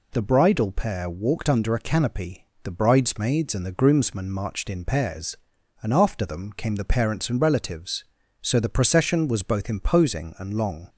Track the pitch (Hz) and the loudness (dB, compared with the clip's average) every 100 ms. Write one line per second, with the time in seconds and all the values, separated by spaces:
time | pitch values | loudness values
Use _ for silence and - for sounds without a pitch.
0 | _ 117 101 131 170 208 101 - 113 92 | _ -4 2 4 6 4 0 0 -2 -4
1 | 90 87 110 160 - 127 110 113 - 160 | -6 -2 -2 0 2 2 2 -2 0 2
2 | 135 - 87 92 _ _ 101 87 110 135 | 2 -2 -8 -12 _ _ -12 0 4 4
3 | 131 - 107 151 151 101 90 90 135 147 | 2 -4 -2 0 -2 -4 -6 2 4 4
4 | 123 101 95 95 98 - - 90 87 139 | 2 -4 -6 -4 -6 -6 -8 -6 -2 -2
5 | 113 80 80 - _ _ _ _ 110 135 | -2 -6 -12 -14 _ _ _ _ -2 2
6 | 202 - 95 76 101 - 113 104 101 - | 2 0 -6 -6 -10 -6 -4 -4 0 2
7 | 110 107 - 123 156 143 - 82 92 - | 2 -2 -4 0 2 0 -2 -10 -8 -10
8 | _ _ _ _ - 123 107 - 127 165 | _ _ _ _ -2 0 0 0 4 2
9 | 151 165 156 110 - 104 - 104 - 175 | 2 0 0 -2 -2 -4 -2 -4 2 4
10 | 151 80 82 - 95 107 107 80 87 | 4 0 -10 -10 -6 -2 -4 -6 -14